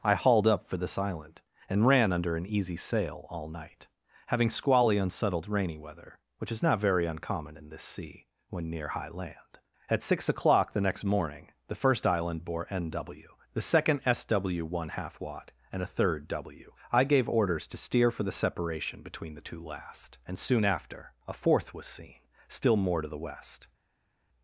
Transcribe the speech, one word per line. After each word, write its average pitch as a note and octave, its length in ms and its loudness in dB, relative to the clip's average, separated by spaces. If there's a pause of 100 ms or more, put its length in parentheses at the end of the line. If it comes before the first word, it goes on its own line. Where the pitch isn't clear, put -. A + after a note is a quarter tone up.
I G#2 120 4
hauled A2 320 4
up G#2 180 2
for F#2+ 120 -4
this F2 200 -4
island, F2 440 -6 (280)
and G#2 180 4
ran B2 240 6
under E2+ 240 2
an E2+ 120 -4
easy G2 280 -2
sail E2+ 540 -4
all D#2+ 180 -8
night, D#2+ 400 -12 (400)
having A#2 220 2
squally B2 480 4
unsettled F#2 500 0
rainy G2 300 -2
weather, D#2 420 -16 (200)
which - 120 -6
is A#2 120 -2
not C3+ 160 4
very F#2 260 4
uncommon D#2+ 500 -4
in D2+ 140 -16
this D#2 140 -10
sea, - 440 -10 (220)
when E2+ 200 -4
near D#2 200 -4
high D2+ 200 -6
land. E2 500 -12 (300)
At A2+ 120 2
six - 260 0
o'clock B2 460 4
the G2+ 80 0
next G2 220 0
morning, E2+ 480 0 (160)
the G#2 80 -4
first C3 320 2
island E2+ 360 0
bore E2+ 260 -4
N F2 200 -2
W, E2 380 -8 (260)
the A2+ 80 -2
second D3+ 440 2
S B2 200 2
W F#2+ 380 0
one E2 260 -4
half - 300 -8
watt, D2+ 320 -10 (200)
and F#2+ 100 -4
a F#2 100 -6
third D#2+ 380 0
W. D2 420 -10 (200)
I B2+ 120 6
gave C3+ 240 4
orders G2+ 400 0
to - 100 -10
steer A#2+ 320 2
for G#2+ 140 -4
the G2 80 -2
separation E2 720 -4
between D#2 320 -10
the D2+ 80 -14
two E2 200 -12
last; - 640 -14
and F#2 120 -6
soon A#2 260 2
after, - 500 -2 (140)
a F#2+ 60 -8
fourth C#3+ 400 2
was E2 120 -10
seen, - 340 -12 (280)
still A2+ 300 4
more F2+ 240 2
to D2+ 60 -6
the D2+ 100 -6
west. - 500 -12 (760)